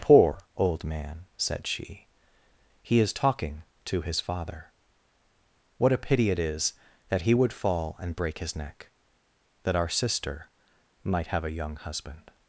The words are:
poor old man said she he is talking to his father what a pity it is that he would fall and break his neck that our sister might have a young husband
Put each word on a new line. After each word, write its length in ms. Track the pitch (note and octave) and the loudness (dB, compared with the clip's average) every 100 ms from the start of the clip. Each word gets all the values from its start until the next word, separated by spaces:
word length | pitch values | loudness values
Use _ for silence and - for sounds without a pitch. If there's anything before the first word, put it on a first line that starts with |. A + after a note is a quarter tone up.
poor 380 | - D3 E2 - _ - | 10 10 10 0 _ -2
old 260 | F#2+ D#2+ | 0 0
man 440 | D#2+ D#2+ D2 E2 F2+ - | -6 -6 -8 -12 -16 -8
said 280 | - E2+ | -6 -6
she 420 | - - - - _ _ _ _ _ _ _ _ | -6 -8 -10 -16 _ _ _ _ _ _ _ _
he 180 | - A#2 | 2 4
is 140 | G#2+ | 4
talking 500 | - C#3 - D2+ D2+ - _ | 2 0 0 -6 -8 -16 _
to 160 | - F#2 | -4 -4
his 180 | D#2+ D#2+ | -2 -6
father 540 | - F2+ E2 D#2+ - _ _ _ _ _ _ _ _ _ _ _ | -4 -6 -6 -12 -18 _ _ _ _ _ _ _ _ _ _ _
what 160 | B2+ | 2
a 40 | B2+ | 2
pity 320 | - C3 G#2+ | 0 2 2
it 100 | F2 | 2
is 340 | D#2+ D#2 - - _ _ _ | -2 -2 -6 -6 _ _ _
that 120 | F#2 | -2
he 120 | F2+ | 2
would 220 | A#2+ B2 | 2 2
fall 420 | - G2+ F2 D#2+ - | 0 -2 0 -4 -6
and 160 | F2+ E2 | -8 -4
break 240 | E2+ - | -4 -4
his 160 | E2+ D#2+ | -8 -8
neck 340 | C#2+ - - _ _ _ _ _ _ _ | -10 -14 -20 _ _ _ _ _ _ _
that 120 | - F2 | -2 0
our 120 | E2+ | 0
sister 640 | - A#2+ - - D2 - _ _ _ _ _ | -2 -2 -2 -6 -10 -14 _ _ _ _ _
might 240 | F#2+ F2+ E2 | -2 -2 0
have 160 | F2 | -4
a 80 | D#2+ | -4
young 240 | D#2+ D#2 D2 | -6 -6 -8
husband 560 | D#2 D#2 C2+ D#2 - _ | -10 -10 -12 -16 -20 _